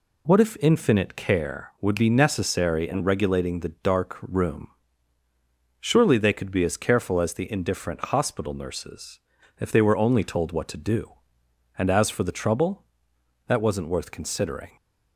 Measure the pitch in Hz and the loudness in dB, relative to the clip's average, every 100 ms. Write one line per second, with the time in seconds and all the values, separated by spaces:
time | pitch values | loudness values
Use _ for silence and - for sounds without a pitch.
0 | _ _ 147 196 220 - 147 156 - 104 | _ _ 2 4 4 2 2 2 4 2
1 | 87 - - 95 73 67 - _ 98 104 | 2 -6 0 0 0 -10 -14 _ -2 2
2 | 113 120 147 - 101 - 87 80 85 95 | 2 4 2 0 -4 0 0 0 -2 -2
3 | 90 98 101 92 90 87 85 - 98 92 | 0 0 2 2 0 -4 -6 -4 0 0
4 | 92 - - 92 87 73 73 _ _ _ | -2 -10 -4 -2 -2 -4 -14 _ _ _
5 | _ _ _ _ _ _ _ _ - 233 | _ _ _ _ _ _ _ _ 0 4
6 | 226 117 104 - 95 95 85 - - 123 | 6 4 4 0 -2 0 0 0 0 0
7 | - 90 85 - 92 101 87 92 - 78 | 2 -2 -2 -4 -6 -4 -4 -4 -6 -8
8 | - 131 - - - 69 65 - - - | -2 -2 -2 -6 -8 -8 -10 -12 -14 -18
9 | - - _ _ _ _ - 117 107 92 | -20 -20 _ _ _ _ 2 4 4 4
10 | 110 123 87 87 82 80 - - 80 107 | 4 2 0 -2 -2 -4 -6 -8 -2 -2
11 | - - _ _ _ _ _ - 95 95 | -4 -18 _ _ _ _ _ -4 2 4
12 | 110 - 90 - 107 113 170 202 _ _ | 2 -2 -6 -2 -2 0 0 -2 _ _
13 | _ _ _ _ - 120 110 101 78 87 | _ _ _ _ -4 0 0 -2 -2 -4
14 | - - 80 - 87 67 - _ _ _ | -4 -12 -10 -4 -4 -6 -12 _ _ _
15 | _ | _